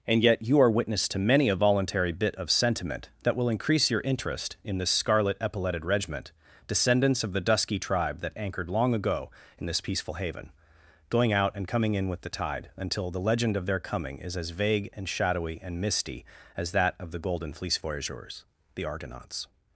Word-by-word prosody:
And 115 0 +4
yet 115 -2 +7
you 130 +6 +4
are 125 -4 +8
witness 110 -4 +1
to 95 - -3
many 130 +8 +5
a 100 - +3
voluntary 95 -3 +3
bit 105 +6 -1
of 90 -4 -8
sentiment 120 +4 +2
that - - +2
will 120 -1 +1
increase 135 +5 +3
your 110 - +1
interest 130 -2 -3
in 100 -2 -4
this 90 -1 0
scarlet 110 -3 +3
epauletted 95 -6 -3
regiment, 100 +3 -2 0.4
descendants 125 0 +4
of 105 -5 -4
the 100 - 0
dusky 105 +1 +2
tribe - - -2
that - - -5
anchored 95 -4 -6
long 120 +6 +2
ago 105 - -2 0.3
in - - -6
this - - 0
peaceful - - -4
haven, - - -7 0.6
going 120 -1 +3
out 100 -1 +3
and 100 -2 -6
coming 110 0 +1
in 95 -2 -1
with 90 - -6
the - - -8
tide - - -5
until 95 0 -3
the 95 - -5
legend 110 +2 +1
of 95 -2 -3
their 95 -1 +1
coming 70 -4 -5
is 90 +4 -8
as 85 -2 -4
vague 105 +4 0
and 95 -2 -9
shadowy 85 -2 -1
and 90 -2 -7
misty 105 0 -1 0.3
as 85 0 -3
that 90 -2 +3
of 90 -5 -11
the 85 - -6
golden 85 -3 -4
fleece 90 +2 0
voyageurs, 75 -3 -7 0.3
the - - -5
Argonauts. 60 0 -8
100 Hz, 195 wpm, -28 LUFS, 90-110 Hz, 0.6 s, are